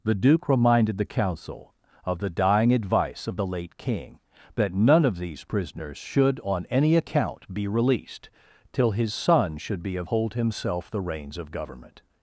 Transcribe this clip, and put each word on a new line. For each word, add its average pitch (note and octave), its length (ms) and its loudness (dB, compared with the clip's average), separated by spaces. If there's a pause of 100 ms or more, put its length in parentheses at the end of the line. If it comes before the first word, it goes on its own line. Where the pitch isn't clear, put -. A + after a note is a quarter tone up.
The A2 120 2
duke C3 340 4
reminded A#2+ 480 4
the G2+ 80 0
council - 680 -4 (300)
of F2+ 120 -2
the G2 120 -4
dying G2+ 440 4
advice F#2+ 540 0
of G2 100 -6
the F#2+ 100 -2
late F2+ 300 -6
king, F#2 440 -8 (360)
that G2+ 180 0
none C#3 300 6
of G2+ 140 0
these F2 260 -8
prisoners E2 540 -6
should C3+ 420 0
on F#2 300 -4
any D3+ 260 2
account A#2 580 -2
be G2+ 140 -2
released, A2+ 640 -2 (420)
till A#2 200 2
his G#2+ 220 0
son G#2 440 2
should F2+ 240 -6
be F#2 160 -4
of F2 120 -6
hold A2 300 -2
himself A2+ 560 -2
the G2+ 120 -4
reins D#2 360 -6
of D#2+ 140 -10
government. C#2+ 500 -10 (220)